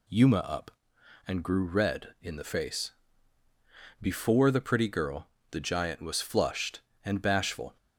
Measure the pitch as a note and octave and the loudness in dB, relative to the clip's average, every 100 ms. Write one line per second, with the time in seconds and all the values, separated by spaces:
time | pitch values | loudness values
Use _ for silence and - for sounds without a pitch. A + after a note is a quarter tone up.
0 | _ G#2 C3 G2 D2 D2 - _ _ _ | _ 6 6 6 0 -8 -8 _ _ _
1 | - - - F#2 D#2+ F#2+ F2+ F#2+ G2+ C2+ | -20 -16 -6 -4 0 0 2 0 0 -2
2 | - _ F2 D2+ - - D2+ - - _ | -12 _ -12 -10 -6 -4 -4 -6 -8 _
3 | _ _ _ _ _ _ _ - - _ | _ _ _ _ _ _ _ -20 -20 _
4 | F#2+ - - A#2 C3+ C3 - A#2 A2+ F#2 | -6 -2 2 6 6 2 0 0 0 -2
5 | D2 C#2+ - _ _ D#2 C#2+ F2 F2 D2 | -4 -6 -12 _ _ -8 -2 -2 -2 -6
6 | D#2+ - - A2 D2+ - - - _ _ | -6 -6 -2 0 0 -2 -8 -8 _ _
7 | G2+ G2 G2+ G2 - - - _ _ | -4 0 2 2 0 -6 -12 _ _